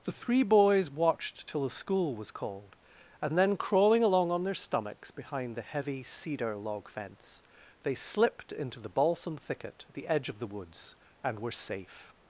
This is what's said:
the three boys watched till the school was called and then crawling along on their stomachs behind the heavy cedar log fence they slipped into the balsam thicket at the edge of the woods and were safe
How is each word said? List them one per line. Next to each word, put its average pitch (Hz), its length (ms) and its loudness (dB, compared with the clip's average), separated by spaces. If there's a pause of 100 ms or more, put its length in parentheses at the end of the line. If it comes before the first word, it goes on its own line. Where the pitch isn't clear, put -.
the - 80 -4
three 247 300 2
boys 202 480 6
watched 156 580 0
till 143 200 -2
the 127 60 -2
school 180 440 -2
was 107 160 -8
called 101 460 -8 (420)
and 147 160 -2
then 190 220 4
crawling 214 460 4
along 185 260 4
on 175 140 0
their 190 100 -2
stomachs - 560 -6
behind 123 480 -6
the 117 40 -6
heavy 135 420 -6
cedar 120 520 -4
log 104 320 -6
fence - 540 -12 (400)
they 135 140 -2
slipped - 560 0
into 127 280 -8
the 107 100 -10
balsam 160 480 0
thicket - 520 -10
at - 60 -20
the - 140 -8
edge 151 200 0
of 107 120 -8
the 120 80 -4
woods 98 500 -12 (260)
and 113 160 -4
were 113 120 -4
safe - 640 -6 (160)